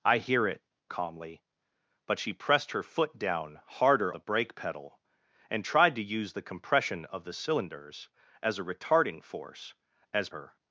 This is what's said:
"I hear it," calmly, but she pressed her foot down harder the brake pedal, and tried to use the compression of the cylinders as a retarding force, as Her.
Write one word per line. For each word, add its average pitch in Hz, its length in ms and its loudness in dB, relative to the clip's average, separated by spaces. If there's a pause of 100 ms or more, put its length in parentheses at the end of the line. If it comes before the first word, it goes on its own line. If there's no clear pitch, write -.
"I 117 140 6
hear 123 300 2
it," - 160 -4 (220)
calmly, 82 580 -8 (600)
but 104 140 0
she - 140 -6
pressed - 380 2
her 98 120 -2
foot - 360 -2
down 82 460 -2
harder 123 500 4
the 80 80 -10
brake 110 360 -2
pedal, 76 440 -8 (500)
and 107 160 -4
tried 160 300 4
to 117 80 -4
use 104 300 -4
the 98 100 -6
compression 92 640 -2
of 90 180 -10
the 87 80 -10
cylinders 78 760 -6 (340)
as 104 160 0
a 92 60 -6
retarding 92 580 2
force, - 500 -12 (400)
as 104 160 0
Her. 71 280 -14 (140)